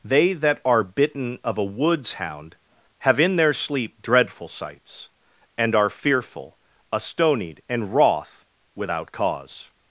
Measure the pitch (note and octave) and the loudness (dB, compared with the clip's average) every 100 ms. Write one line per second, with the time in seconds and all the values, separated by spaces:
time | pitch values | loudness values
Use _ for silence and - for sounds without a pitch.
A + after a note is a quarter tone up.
0 | G#2+ C3+ F3+ F3 D3 C#3+ C3 A#2 F#2+ F#2+ | 2 2 4 2 0 0 2 2 2 0
1 | D3+ C#3 B2 B2 A#2+ G#2+ G2+ G2+ D#3 E3 | 0 0 -8 -6 -4 -2 -4 0 0 0
2 | B2 - E2+ D2+ D#2 - _ _ _ _ | -4 -6 -8 -8 -16 -20 _ _ _ _
3 | C3+ B2+ F3 F3+ D#3 C#3+ - C#3 A2+ _ | 2 4 2 2 2 0 -4 -4 -6 _
4 | - B2 A2+ - E2+ - D2+ C#2+ - - | 2 2 2 -4 -16 -12 -12 -12 -20 -20
5 | - _ _ _ _ - A#2 G#2+ G#2 - | -20 _ _ _ _ -4 2 2 2 0
6 | D3 C3 - - C#2 _ _ _ _ G#2+ | 0 0 -2 -14 -16 _ _ _ _ -4
7 | - - E3 C3 E2+ D#2+ - B2 G2+ B2 | -4 2 2 2 -4 -12 -6 -4 0 4
8 | C3+ D#2+ D2 - _ _ _ - F#2+ E2 | 4 2 -6 -20 _ _ _ -8 -4 -4
9 | D#2+ - G2+ D2 C#2 - - _ _ | -6 -2 -2 -2 -10 -18 -20 _ _